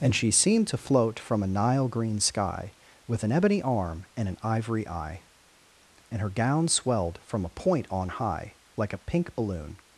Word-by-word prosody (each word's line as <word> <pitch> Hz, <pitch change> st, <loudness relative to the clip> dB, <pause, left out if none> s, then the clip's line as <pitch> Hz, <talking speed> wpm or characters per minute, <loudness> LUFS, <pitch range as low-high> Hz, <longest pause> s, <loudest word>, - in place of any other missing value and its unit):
And 130 Hz, -, +4 dB
she 110 Hz, -, +3 dB
seemed 215 Hz, -, +6 dB
to -, -, -1 dB
float 115 Hz, -4 st, +2 dB
from 110 Hz, -4 st, -1 dB
a -, -, -2 dB
Nile 120 Hz, +7 st, +2 dB
green 115 Hz, -3 st, -2 dB
sky, 100 Hz, -, 0 dB, 0.3 s
With 115 Hz, -1 st, -3 dB
an 110 Hz, -, +1 dB
ebony 200 Hz, -, +4 dB
arm 95 Hz, -9 st, -2 dB
and 110 Hz, -4 st, -2 dB
an 90 Hz, -, -7 dB
ivory 110 Hz, 0 st, -2 dB
eye, 85 Hz, 0 st, -8 dB, 0.9 s
And 115 Hz, -, -6 dB
her 105 Hz, -2 st, -3 dB
gown 135 Hz, -, +2 dB
swelled 110 Hz, -, +1 dB
from 105 Hz, -6 st, -4 dB
a -, -, -8 dB
point 165 Hz, -, 0 dB
on 95 Hz, -1 st, -3 dB
high, 90 Hz, -, -5 dB, 0.2 s
Like -, -, -2 dB
a -, -, -5 dB
pink 175 Hz, 0 st, -3 dB
balloon. 95 Hz, -, -5 dB
115 Hz, 185 wpm, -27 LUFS, 95-130 Hz, 0.9 s, seemed